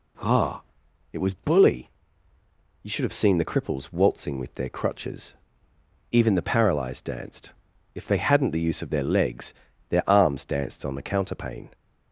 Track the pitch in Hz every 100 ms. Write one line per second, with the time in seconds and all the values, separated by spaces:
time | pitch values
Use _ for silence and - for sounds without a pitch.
0 | _ - 90 120 76 - _ _ _ _
1 | _ 80 95 92 - 175 170 64 - _
2 | _ _ _ _ _ _ _ _ 107 -
3 | 120 - 104 90 82 135 - 67 - 82
4 | 98 - - 67 64 - 65 - 107 -
5 | - 50 - - _ _ _ _ _ _
6 | _ 120 110 92 - 120 107 76 64 64
7 | - 60 - - - _ _ _ _ -
8 | - 95 - 143 120 78 82 78 73 76
9 | 69 98 71 58 - - _ _ _ 87
10 | - 101 85 69 - 71 62 - 69 67
11 | - 98 95 - 64 58 50 _ _ _
12 | _